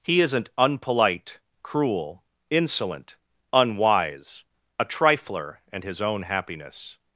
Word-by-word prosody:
He 175 +1 +4
isn't 135 -9 0
unpolite, 125 -8 +1 0.3
cruel, 95 - -3 0.3
insolent, 160 -2 -1 0.4
unwise, 110 -4 +2 0.4
a - - +2
trifler - - +1
and 95 -2 -9
his 95 -2 -9
own 105 -2 -2
happiness. 90 -5 -7
110 Hz, 100 wpm, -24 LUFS, 95-135 Hz, 0.4 s, He